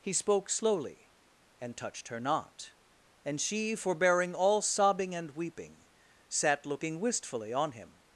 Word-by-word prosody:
He 195 Hz, -, -5 dB
spoke 200 Hz, +2 st, +2 dB
slowly, 210 Hz, -8 st, -1 dB, 0.5 s
and 120 Hz, -1 st, -10 dB
touched -, -, -9 dB
her 115 Hz, -1 st, -8 dB
not, 145 Hz, +6 st, -3 dB, 0.5 s
and 145 Hz, +1 st, -5 dB
she, 220 Hz, +6 st, 0 dB
forbearing 180 Hz, -2 st, +3 dB
all 200 Hz, +3 st, +4 dB
sobbing 200 Hz, -2 st, +3 dB
and 170 Hz, -3 st, -7 dB
weeping, 150 Hz, -, -10 dB, 0.4 s
sat 145 Hz, -1 st, +2 dB
looking 160 Hz, +3 st, -5 dB
wistfully 240 Hz, +1 st, -2 dB
on -, -, 0 dB
him. -, -, -19 dB
180 Hz, 140 wpm, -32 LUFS, 150-200 Hz, 0.5 s, all